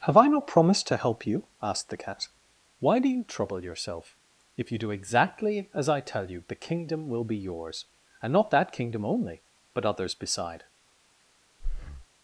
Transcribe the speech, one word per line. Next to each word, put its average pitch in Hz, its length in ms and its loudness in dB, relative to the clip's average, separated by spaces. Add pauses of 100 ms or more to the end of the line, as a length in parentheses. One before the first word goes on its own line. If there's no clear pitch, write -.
"Have 156 120 6
I 240 100 10
not 294 200 2
promised 170 400 6
to 127 100 2
help - 300 -2
you?" - 220 -2 (120)
asked - 280 -4
the - 140 -10
cat. - 260 -10 (500)
"Why 165 180 4
do 254 100 2
you 254 160 0
trouble 98 400 -4
yourself? 85 540 -10 (400)
If - 140 -6
you 117 80 -4
do 113 100 -4
exactly 156 880 0
as 139 120 0
I 147 140 2
tell 95 300 -6
you 87 160 -10
the - 80 -8
kingdom 160 520 -6
will 120 160 -2
be 110 140 -2
yours; 85 480 -8 (340)
and 117 140 -2
not 208 160 4
that 151 220 4
kingdom 113 340 -4
only, 123 380 -4 (320)
but 107 100 -2
others 95 300 0
beside." 85 480 -6 (1600)